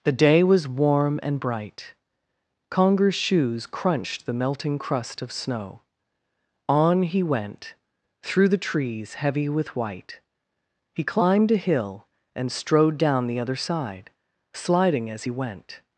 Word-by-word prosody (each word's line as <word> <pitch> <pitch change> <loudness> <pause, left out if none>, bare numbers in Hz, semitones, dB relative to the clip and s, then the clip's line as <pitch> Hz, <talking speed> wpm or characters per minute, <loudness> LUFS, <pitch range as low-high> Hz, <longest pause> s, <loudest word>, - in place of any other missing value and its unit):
The 150 - +3
day 150 +5 +6
was 185 -5 +4
warm 145 +2 +2
and 140 0 -3
bright. 115 -5 -7 0.8
Conger's 195 +1 +4
shoes 130 - 0
crunched 175 -9 -3
the 120 - -4
melting 140 +4 -3
crust 130 -4 -5
of 125 - -9
snow. 110 -7 -7 0.9
On 165 +6 +4
he 185 +2 0
went, 125 - -4 0.5
through 195 +1 +3
the 205 - +3
trees 120 - -4
heavy 145 0 -1
with 150 +1 -3
white. 105 -7 -7 0.7
He 165 - -4
climbed 200 +8 +3
a 225 - +5
hill 115 - -2 0.3
and 125 0 -5
strode 155 +3 +2
down 135 -5 +1
the 120 +1 -3
other 130 +2 -3
side, 130 - -5 0.4
sliding 175 -10 +1
as 110 0 -10
he 125 - -5
went. 120 -7 -9
145 Hz, 140 wpm, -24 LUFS, 120-170 Hz, 0.9 s, day